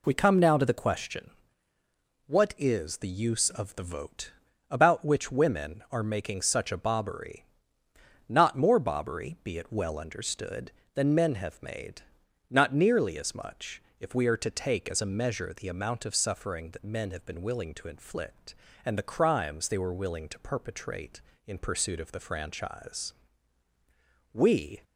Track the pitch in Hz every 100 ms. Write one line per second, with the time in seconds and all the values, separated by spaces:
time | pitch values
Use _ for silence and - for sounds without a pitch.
0 | - 131 202 190 170 151 127 120 110 90
1 | - - - _ _ _ _ _ _ _
2 | _ _ - 165 208 - 139 110 78 -
3 | 101 92 117 113 - - 101 - 90 71
4 | 73 - - - _ _ _ 135 160 165
5 | 147 143 - 127 160 85 73 92 - 120
6 | 107 107 - 95 - - - 90 110 110
7 | 104 - - - _ _ _ _ _ _
8 | - _ - 123 170 131 160 160 113 73
9 | 80 85 143 165 - 82 - 110 82 78
10 | 78 - - - - 104 131 _ _ -
11 | 139 156 165 107 90 - - - - -
12 | - _ _ _ _ 127 139 139 196 240
13 | 107 78 - - - - - - _ _
14 | - 123 123 113 110 - - 107 - -
15 | 101 101 123 107 87 - 95 87 104 120
16 | 110 - 110 95 101 85 82 - 104 110
17 | 104 87 - 82 98 123 82 71 82 80
18 | - - - - - - - - - 107
19 | - - 160 143 78 78 - 101 92 90
20 | 95 82 78 - - 131 - - - -
21 | 80 - - _ - 95 - 90 - 82
22 | 80 92 - 78 78 - - - - -
23 | - - _ _ _ _ _ _ _ _
24 | _ _ _ 107 185 151 73 101 _